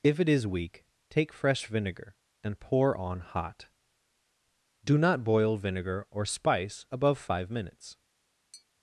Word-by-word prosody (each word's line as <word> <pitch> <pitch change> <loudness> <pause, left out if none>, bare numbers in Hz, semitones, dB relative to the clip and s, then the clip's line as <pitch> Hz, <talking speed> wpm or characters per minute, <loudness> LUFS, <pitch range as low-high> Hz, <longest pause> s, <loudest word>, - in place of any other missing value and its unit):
If 145 +2 +5
it 180 - +3
is 140 -7 +4
weak, 90 -3 -6 0.2
take 155 0 +2
fresh 135 -2 +1
vinegar 100 -3 -5 0.3
and 105 -2 -6
pour 135 +1 +3
on 90 0 -6
hot. 90 - -7 1.1
Do 145 +1 +5
not 165 -7 +4
boil 110 0 +4
vinegar 95 -1 -4
or 105 0 -4
spice 100 -1 -1
above 140 +1 +2
five 90 -6 -4
minutes. 115 -9 -9
110 Hz, 135 wpm, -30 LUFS, 95-135 Hz, 1.1 s, If